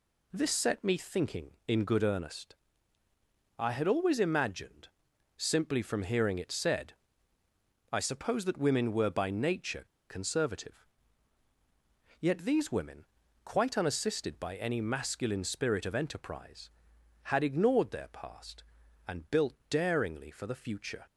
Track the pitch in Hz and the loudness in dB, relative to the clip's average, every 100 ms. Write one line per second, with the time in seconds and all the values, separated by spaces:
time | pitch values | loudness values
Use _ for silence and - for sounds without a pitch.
0 | _ _ _ 190 302 - 240 - 196 180 | _ _ _ -2 0 2 0 0 0 -2
1 | - 202 139 - 73 _ - 110 104 110 | -2 -2 -2 -4 -10 _ 0 2 4 4
2 | 107 98 78 - - - _ _ _ _ | 4 2 -4 -12 -14 -20 _ _ _ _
3 | _ _ _ _ _ - 117 120 160 285 | _ _ _ _ _ -4 -2 0 2 4
4 | 359 254 180 156 120 92 65 - - _ | 4 4 4 4 2 -4 -14 -18 -20 _
5 | _ _ _ - - 160 160 131 107 107 | _ _ _ -6 0 0 2 -2 0 -2
6 | 90 117 107 92 85 - 170 98 - - | 0 2 2 0 -4 -2 0 0 -4 -18
7 | _ _ _ _ _ _ _ _ _ 110 | _ _ _ _ _ _ _ _ _ -2
8 | - 131 - 240 185 - 143 131 117 107 | -2 -4 -2 0 -2 2 4 4 2 2
9 | 107 92 95 98 147 185 - - - _ | 2 2 0 0 0 -2 -4 -10 -12 _
10 | _ 92 95 160 151 95 - - _ _ | _ -8 -2 0 0 -2 -10 -18 _ _
11 | _ _ _ _ _ _ _ _ _ _ | _ _ _ _ _ _ _ _ _ _
12 | _ _ 165 180 190 302 294 110 73 69 | _ _ 0 0 2 0 2 -2 -4 -14
13 | - _ _ _ - 185 254 - 165 - | -20 _ _ _ -2 0 2 2 0 0
14 | 220 - - 73 87 95 117 120 107 131 | -4 -4 -8 -6 -8 -4 -2 -2 0 -2
15 | 127 - 120 101 87 - 131 101 98 107 | -4 -2 0 0 -2 -2 0 0 0 -2
16 | 160 - - 71 65 - - _ _ - | -4 -8 -10 -12 -12 -20 -20 _ _ -20
17 | _ _ - 139 147 139 226 262 135 76 | _ _ 0 2 2 4 4 4 2 -4
18 | 65 - 65 62 - - - - - _ | -10 -12 -14 -14 -18 -18 -20 -20 -20 _
19 | - 90 80 151 143 - _ 147 180 165 | -10 -10 0 2 2 -2 _ 0 2 2
20 | 98 76 73 - 104 123 - 101 - - | 0 -4 -14 -10 -8 -8 -6 -8 -8 -12
21 | - | -14